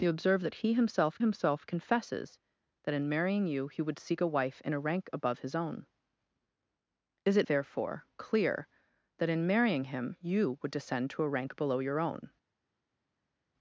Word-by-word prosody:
You 180 - +4
observe 185 +4 +3
that 170 +6 -3
he 225 - +4
himself 225 -9 +3
himself 205 -10 +1
confesses, 225 +7 -2 0.4
that 150 - -1
in 145 0 0
marrying 185 +5 +2
you 140 -2 -2
he 160 - -5
would 155 -1 -3
seek 170 +1 -3
a 175 - +5
wife 135 -4 0
in 150 - -2
a 145 - 0
rank 165 +6 -2
above 125 -4 -1
his 130 +3 -8
own. 165 -1 -3 1.4
Is 200 +1 +5
it 205 - +6
therefore, 140 -2 -1
clear, - - +1 0.5
that 165 -1 +1
in 165 +1 +1
marrying 195 - +4
him, 130 +3 -5
you 175 -6 +1
would 145 - -4
descend 135 -3 -2
to - - -2
a 150 - +1
rank 135 -1 -3
below 135 -4 0
your 140 +3 -1
own? 165 -2 -3
155 Hz, 170 wpm, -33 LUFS, 140-185 Hz, 1.4 s, it